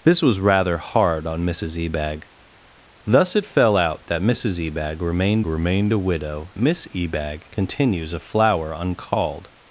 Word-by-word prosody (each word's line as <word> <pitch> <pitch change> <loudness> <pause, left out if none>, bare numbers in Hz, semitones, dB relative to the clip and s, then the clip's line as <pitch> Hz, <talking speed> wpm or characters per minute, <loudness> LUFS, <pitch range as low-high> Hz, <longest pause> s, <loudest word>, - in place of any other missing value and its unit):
This 170 +1 +6
was 120 -9 +4
rather 95 -3 +3
hard 80 +1 +1
on 80 +1 -3
Missus 85 -1 -3
Ebag. 80 -2 -4 0.8
Thus 180 - +4
it 210 -1 +2
fell 110 - +4
out 85 -3 0
that 85 +1 -2
Missus 110 -5 +1
Ebag 80 -1 -5
remained 95 +6 +1
remained 90 +7 0
a 110 - +3
widow, 80 -2 -4
Miss 160 +9 +1
Ebag 80 -2 -5
continues 95 - -1
a 85 - -6
flower 90 -2 +1
uncalled. 85 +2 -4
85 Hz, 150 wpm, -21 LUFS, 80-105 Hz, 0.8 s, This